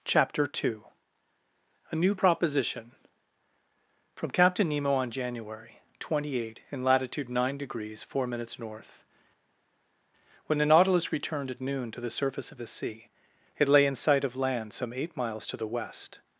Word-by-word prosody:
CHAPTER 145 -1 +3
two 110 -6 -2 1.1
A - - -3
New 185 +5 +3
Proposition 155 - +1 1.2
from - - -5
Captain 180 0 +5
Nemo 145 -2 +1
ON 130 -3 0
JANUARY 115 -3 -7 0.2
twenty 150 -2 -2
eight, 115 -3 -4
in 130 -2 -5
latitude 130 +1 +2
nine 125 +3 0
degrees 110 -6 -7
four 130 +1 -3
minutes 120 0 -5
north, 110 -1 -11 1.4
when 155 -1 +1
the 150 - +4
Nautilus 175 +3 +6
returned 145 -3 -3
at 130 - -8
noon 130 -2 -3
to 120 - -10
the 120 0 -4
surface 135 +1 -2
of - - -16
the 120 - -7
sea, 115 +1 -5 0.5
it 145 -1 +3
lay 140 0 +8
in 135 -1 0
sight 140 0 +4
of 130 -1 -7
land 125 -5 -2
some 125 -2 -2
eight 155 +7 -5
miles 115 -3 -3
to - - -4
the 110 - -4
west. 115 +1 -4
130 Hz, 155 wpm, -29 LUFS, 120-145 Hz, 1.4 s, lay